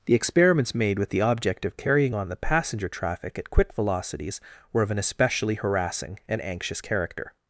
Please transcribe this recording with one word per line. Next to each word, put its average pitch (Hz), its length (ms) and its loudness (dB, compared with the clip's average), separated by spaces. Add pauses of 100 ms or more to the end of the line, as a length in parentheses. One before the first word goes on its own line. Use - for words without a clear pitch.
The 117 100 6
experiments 170 580 4
made 104 240 0
with 101 120 -2
the 98 120 0
object 113 440 0
of 90 120 -4
carrying 139 380 2
on 98 160 -4
the 90 60 -6
passenger 120 520 -2
traffic - 500 -6
at - 120 -10
quick - 240 4
velocities 90 640 -4 (320)
were 113 100 2
of 101 80 0
an 104 80 0
especially 107 580 0
harassing 95 720 -2
and 110 140 -2
anxious 90 380 -6
character. - 540 -4 (180)